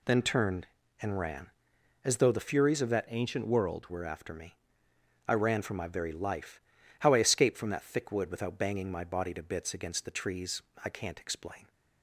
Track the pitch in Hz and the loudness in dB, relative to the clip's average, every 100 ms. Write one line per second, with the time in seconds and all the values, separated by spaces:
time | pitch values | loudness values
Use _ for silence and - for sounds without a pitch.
0 | - 123 - - 104 92 - _ _ _ | 2 2 4 2 2 -2 -8 _ _ _
1 | 107 98 82 71 87 _ _ _ _ _ | -4 -2 -4 -6 -14 _ _ _ _ _
2 | 135 120 127 107 - 143 143 151 120 113 | -4 4 4 4 0 2 4 2 2 0
3 | - 113 120 127 107 117 92 82 - 87 | 0 -4 -2 -2 2 2 2 -4 -8 -8
4 | 85 78 - 80 85 _ _ _ _ _ | -6 -8 -10 -14 -14 _ _ _ _ _
5 | _ _ - 113 110 107 - 98 85 90 | _ _ 0 2 4 2 -2 -6 -4 -4
6 | 85 80 98 82 - - _ _ - - | -4 -4 -4 -4 -8 -20 _ _ -20 2
7 | 151 123 107 - 123 - 110 95 - 123 | 6 8 6 6 4 4 -4 -4 -4 -6
8 | - 104 87 87 95 90 98 101 95 87 | -2 -2 -2 -4 -6 -2 -2 -2 -4 -6
9 | 87 92 90 85 80 90 - 90 87 - | -4 -4 -2 -6 -6 -6 -6 -8 -6 -6
10 | - - 101 90 90 - _ - - - | -6 -6 -4 -4 -6 -8 _ -10 -10 -8
11 | 98 82 - - - - - _ _ _ | -10 -10 -10 -8 -10 -16 -20 _ _ _